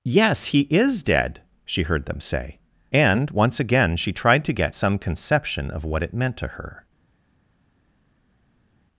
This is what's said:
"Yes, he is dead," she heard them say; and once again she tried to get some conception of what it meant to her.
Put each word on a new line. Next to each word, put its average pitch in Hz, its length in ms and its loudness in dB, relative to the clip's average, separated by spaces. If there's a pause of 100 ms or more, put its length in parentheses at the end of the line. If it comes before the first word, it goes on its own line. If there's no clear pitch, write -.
"Yes, 196 420 2
he 143 240 4
is 233 340 2
dead," 65 380 0 (240)
she - 180 -2
heard 78 220 0
them 76 140 -8
say; 73 380 -6 (340)
and 147 400 4
once 110 280 2
again 117 360 2
she 87 160 -4
tried 123 340 2
to - 80 -2
get 82 220 -2
some 101 260 0
conception - 720 -4
of 82 140 -8
what 78 180 -2
it - 120 -6
meant 127 220 -4
to - 100 -8
her. - 380 -14 (2250)